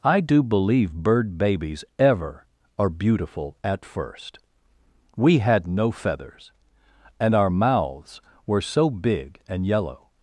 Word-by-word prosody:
I 195 Hz, -, +5 dB
do 150 Hz, -5 st, +4 dB
believe 105 Hz, -, +1 dB
bird 105 Hz, +3 st, 0 dB
babies 85 Hz, -7 st, -2 dB, 0.2 s
ever 130 Hz, -, +2 dB, 0.3 s
are -, -, +1 dB
beautiful 85 Hz, -5 st, -3 dB
at 95 Hz, -1 st, -3 dB
first. -, -, -11 dB, 0.8 s
We 160 Hz, +6 st, +6 dB
had 105 Hz, -6 st, +2 dB
no 105 Hz, +6 st, 0 dB
feathers, -, -, -8 dB, 0.7 s
and 110 Hz, 0 st, +3 dB
our 100 Hz, -2 st, +4 dB
mouths 90 Hz, -, -1 dB, 0.3 s
were 105 Hz, -1 st, +1 dB
so 155 Hz, +8 st, +1 dB
big 105 Hz, -, -4 dB
and 95 Hz, +1 st, -4 dB
yellow. 105 Hz, -3 st, -3 dB
105 Hz, 130 wpm, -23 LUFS, 90-120 Hz, 0.8 s, We